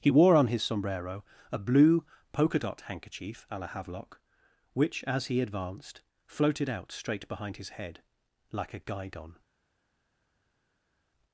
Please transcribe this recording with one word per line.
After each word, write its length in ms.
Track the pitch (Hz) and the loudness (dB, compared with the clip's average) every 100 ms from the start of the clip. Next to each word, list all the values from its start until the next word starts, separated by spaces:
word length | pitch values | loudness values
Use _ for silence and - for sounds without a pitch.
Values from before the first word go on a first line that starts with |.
He 100 | 143 | 6
wore 240 | 131 180 | 8 8
on 120 | 160 123 | 8 4
his 160 | 117 | 0
sombrero 600 | - 110 98 95 90 98 - - - | -2 -2 -2 -4 -6 -10 -12 -20 -10
a 80 | 110 | -6
blue 460 | 101 131 156 165 - - _ | 4 8 8 6 0 -20 _
polka 240 | - 160 - | 0 0 0
dot 240 | 104 - | -4 -8
handkerchief, 640 | - 87 - - 90 113 _ | -10 -12 -10 -12 -10 -12 _
a 80 | 101 | -10
la 80 | 87 | -8
Havelock, 520 | 101 92 90 - - _ _ _ _ _ | -10 -8 -10 -12 -20 _ _ _ _ _
which, 300 | 123 156 - | 0 0 0
as 240 | - 131 - | -4 -4 0
he 140 | 123 | -2
advanced, 600 | 117 101 92 95 - - _ _ | -2 -4 -6 -8 -14 -20 _ _
floated 440 | _ - 147 147 135 | _ 0 0 0 -4
out 240 | 104 92 | -6 -10
straight 340 | - - 107 - | -12 -8 -8 -8
behind 300 | 107 104 95 | -10 -10 -10
his 120 | 98 | -14
head, 320 | - 90 82 _ _ _ _ _ | -12 -12 -14 _ _ _ _ _
like 200 | 104 - | -8 -8
a 60 | 98 | -10
guidon. 560 | - 98 95 80 80 85 _ _ _ _ _ _ _ _ _ _ _ _ _ _ _ _ _ _ _ | -8 -8 -8 -12 -16 -20 _ _ _ _ _ _ _ _ _ _ _ _ _ _ _ _ _ _ _